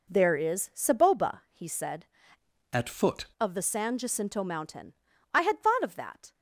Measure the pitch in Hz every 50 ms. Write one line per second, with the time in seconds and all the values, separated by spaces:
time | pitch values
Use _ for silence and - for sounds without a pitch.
0 | _ _ 180 196 185 175 165 139 160 160 - 190 - - _ - - - 269 220
1 | 339 381 381 196 165 - - - _ _ _ _ 180 160 - - 151 151 147 165
2 | - _ _ _ _ - - _ _ _ _ _ _ _ - 120 120 - - -
3 | - 175 - - - - _ _ 233 196 170 196 175 - - 214 214 226 247 247
4 | 254 233 - - 208 196 - 208 190 180 170 160 156 - - 113 - - _ _
5 | _ _ _ _ _ _ - 302 339 403 415 - - 427 466 508 359 196 - -
6 | 123 87 - _ - - _ _